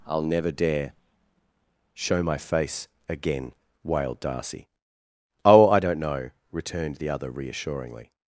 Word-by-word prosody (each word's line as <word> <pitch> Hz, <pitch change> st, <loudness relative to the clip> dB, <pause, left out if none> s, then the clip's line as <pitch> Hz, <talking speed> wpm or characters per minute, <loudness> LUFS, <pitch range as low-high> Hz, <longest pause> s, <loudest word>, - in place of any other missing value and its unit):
I'll 80 Hz, +1 st, -2 dB
never 85 Hz, +2 st, -1 dB
dare 75 Hz, -2 st, -1 dB, 1.0 s
show 90 Hz, 0 st, -1 dB
my 80 Hz, -3 st, -1 dB
face 80 Hz, 0 st, -3 dB, 0.2 s
again," 65 Hz, -3 st, -5 dB, 0.3 s
wailed 65 Hz, -3 st, -3 dB
Darcy. 65 Hz, -2 st, -7 dB, 0.8 s
"Oh, 105 Hz, +1 st, +11 dB
I 100 Hz, -, +6 dB
don't 85 Hz, -4 st, -1 dB
know," 70 Hz, -5 st, -4 dB, 0.2 s
returned 80 Hz, -5 st, -6 dB
the 75 Hz, +1 st, -6 dB
other 70 Hz, -2 st, -5 dB
reassuringly. 65 Hz, -1 st, -8 dB
75 Hz, 125 wpm, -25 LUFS, 70-85 Hz, 1.0 s, Oh